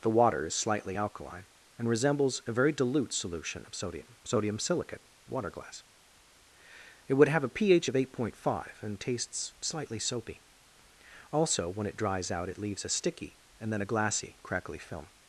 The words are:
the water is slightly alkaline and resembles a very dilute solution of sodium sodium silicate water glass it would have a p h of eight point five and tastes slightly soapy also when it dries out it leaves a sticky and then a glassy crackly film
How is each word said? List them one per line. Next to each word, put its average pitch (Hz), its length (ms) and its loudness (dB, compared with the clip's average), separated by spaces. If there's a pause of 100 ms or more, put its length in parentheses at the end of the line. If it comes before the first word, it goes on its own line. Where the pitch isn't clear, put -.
the 117 80 2
water 110 380 6
is - 80 -4
slightly 104 420 -2
alkaline 92 520 -6 (300)
and 117 120 -2
resembles 135 580 2
a 117 60 -4
very 127 180 6
dilute 135 420 2
solution 82 540 -6
of - 80 -14
sodium 80 480 -10
sodium 107 340 0
silicate - 460 -4 (240)
water 117 240 -6
glass - 320 -14 (1300)
it 135 60 2
would 143 120 10
have 151 160 2
a 120 60 -2
p 202 240 4
h 170 160 6
of 120 80 -2
eight 131 180 2
point 110 240 -4
five - 460 -2
and 104 160 -6
tastes - 600 -6
slightly 139 400 -6
soapy - 440 -6 (880)
also 147 340 2
when 101 200 -2
it 87 100 -6
dries 95 340 0
out 90 160 -2
it 92 120 -8
leaves 101 260 -4
a 95 40 -6
sticky - 480 -4 (220)
and 110 140 -4
then 104 80 -2
a 101 100 -4
glassy 107 540 0
crackly 90 360 -6
film - 280 -12 (220)